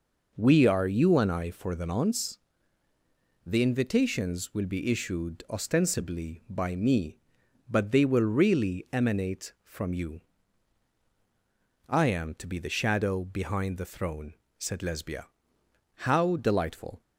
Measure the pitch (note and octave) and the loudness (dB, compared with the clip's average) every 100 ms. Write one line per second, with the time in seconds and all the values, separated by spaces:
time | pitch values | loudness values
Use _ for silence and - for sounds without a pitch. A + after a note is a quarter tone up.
0 | _ _ _ - A2+ D#3 A#2 F#2+ F#2+ G2+ | _ _ _ 2 6 8 8 4 2 2
1 | F3 D#3+ G2+ E2+ E2+ - F#2+ E2+ E2+ F#2+ | 4 6 4 0 -4 -6 -6 -4 -2 0
2 | F#3+ A#3 - - _ _ _ _ _ _ | 0 -2 -6 -12 _ _ _ _ _ _
3 | _ _ _ _ F2 A2+ B2+ B2 B2+ A#3+ | _ _ _ _ -2 2 2 0 0 0
4 | B3+ - F#2 F2 - G#2+ F#2+ F#2+ A#2+ A#2 | 0 -2 -4 -4 -6 -4 -4 -2 -2 -2
5 | - F2 E2+ E2 - G#2+ - D#3+ F3+ - | -2 -4 -6 -8 -10 -8 -2 0 0 -2
6 | F2+ E2+ E2 E2 - F#2+ F2+ F2+ A2+ B2 | -6 -8 -8 -12 -10 -4 -4 0 2 2
7 | D#2 - _ _ _ _ - A2 G#2 C#3 | 0 -12 _ _ _ _ -2 -2 2 2
8 | C#3 B2+ A2 A2+ G#3 E3+ G2 F2+ - B2+ | 4 4 4 4 4 4 0 -4 -4 0
9 | A#2+ G2+ F#2 F#2+ - _ _ - F#2+ F2+ | 0 0 -2 -6 -10 _ _ -8 -4 -4
10 | E2 D#2+ _ _ _ _ _ _ _ _ | -6 -8 _ _ _ _ _ _ _ _
11 | _ _ _ _ _ _ _ _ - D3 | _ _ _ _ _ _ _ _ -4 2
12 | D3 F2+ D#2+ D#2+ F2 F2 E2 - A2 G#2+ | 2 0 -4 -8 -8 -6 -4 -2 0 2
13 | G2+ F#2+ F#2 F#2+ F#2 G2 F#2+ F2+ F2 - | 0 -2 -4 -6 -4 -2 -2 -4 -8 -6
14 | F#2 D#2 D2+ - _ _ - F#2+ F2+ D#2 | -6 -6 -12 -16 _ _ -8 -4 -4 -6
15 | D#2 C#2 - _ _ _ _ _ _ _ | -8 -10 -12 _ _ _ _ _ _ _
16 | B2+ D3+ F3 C3 A2+ G2+ D#2+ - - - | 0 2 2 0 2 2 0 -6 -14 -14
17 | _ | _